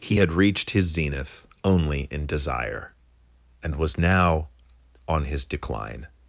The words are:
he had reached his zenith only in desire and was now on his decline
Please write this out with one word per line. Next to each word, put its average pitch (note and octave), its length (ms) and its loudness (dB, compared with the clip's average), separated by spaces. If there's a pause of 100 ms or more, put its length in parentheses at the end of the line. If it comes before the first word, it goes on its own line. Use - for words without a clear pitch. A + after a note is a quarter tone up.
he - 160 0
had F#2 160 4
reached F#2+ 380 2
his F#2+ 160 4
zenith D2 600 -4 (160)
only D2+ 480 2
in D2 160 -6
desire B1 680 -4 (680)
and D#2 140 -4
was D#2+ 220 0
now E2+ 500 4 (640)
on D#2 160 0
his D2 180 -4
decline A1+ 640 -8 (200)